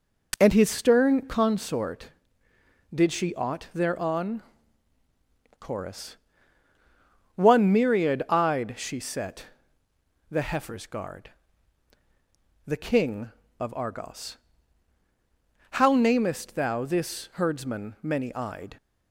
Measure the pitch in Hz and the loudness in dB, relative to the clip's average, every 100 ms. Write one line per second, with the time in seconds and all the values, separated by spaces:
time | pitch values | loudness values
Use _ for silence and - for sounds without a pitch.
0 | _ _ _ - 202 196 214 - - 240 | _ _ _ 4 6 6 4 4 4 6
1 | 269 269 269 - 220 214 - 131 95 85 | 6 2 0 0 0 0 -4 -4 -4 -6
2 | - _ _ _ _ _ _ _ _ 151 | -14 _ _ _ _ _ _ _ _ 0
3 | 170 - 175 165 123 165 - 170 170 175 | 0 0 -6 -4 -6 -6 -10 -4 -2 -2
4 | 165 160 185 226 - _ _ _ _ _ | -2 -2 -4 -8 -12 _ _ _ _ _
5 | _ _ _ _ _ _ - 113 90 - | _ _ _ _ _ _ -10 -8 -8 -14
6 | - - _ _ _ _ _ _ _ _ | -18 -20 _ _ _ _ _ _ _ _
7 | _ _ _ - 202 240 196 208 254 220 | _ _ _ 4 6 8 6 4 4 2
8 | 160 139 - 165 170 143 113 117 - 131 | 2 0 0 2 2 0 -4 -8 -8 -8
9 | - - 98 - - _ _ _ _ _ | -8 -8 -8 -12 -20 _ _ _ _ _
10 | _ _ _ 156 139 160 - 101 - 110 | _ _ _ -6 -4 -6 -8 -14 -12 -10
11 | 92 95 - _ _ _ _ _ _ _ | -10 -14 -20 _ _ _ _ _ _ _
12 | _ _ _ _ _ _ - 147 - 233 | _ _ _ _ _ _ -8 -8 0 2
13 | 147 104 113 _ _ _ 120 - 117 - | 2 -4 -10 _ _ _ -8 -6 -8 -8
14 | - - - - _ _ _ _ _ _ | -14 -14 -16 -18 _ _ _ _ _ _
15 | _ _ _ _ _ _ _ - 262 269 | _ _ _ _ _ _ _ 2 4 6
16 | 233 247 202 151 - - 131 117 135 175 | 4 4 2 -2 -8 -4 -2 -2 0 -2
17 | 156 - - - 170 147 131 110 104 113 | -2 -10 -12 -2 -2 -2 -6 -6 -8 -10
18 | 156 147 127 127 117 98 95 - _ _ | -4 -4 -4 -6 -8 -8 -14 -18 _ _
19 | _ | _